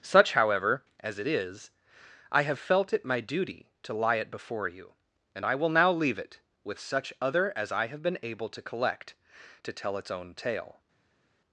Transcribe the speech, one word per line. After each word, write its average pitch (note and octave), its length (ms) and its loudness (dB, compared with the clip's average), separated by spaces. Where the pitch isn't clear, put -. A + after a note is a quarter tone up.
Such, - 320 6
however, G#2+ 500 4
as G#2 200 -6
it G#2 80 -4
is, G2 440 -4
I D3 100 4
have C#3+ 180 -2
felt F#3+ 320 2
it - 140 0
my B2+ 160 0
duty C3 480 -6
to - 100 -8
lie A2+ 220 4
it A2 160 -2
before G#2+ 360 -6
you; F2+ 260 -10
and G2 100 -4
I A2+ 140 0
will D#3+ 140 2
now E3 200 6
leave D3+ 300 0
it, - 180 -12
with - 160 -6
such - 420 -4
other E3+ 380 0
as G#2 140 -4
I A2 160 -2
have D3+ 140 -12
been D#3+ 200 -2
able A2+ 280 -6
to - 120 -12
collect, - 540 -4
to - 100 -8
tell G2+ 240 -4
its F#2+ 140 -8
own F2+ 240 -8
tale. - 480 -6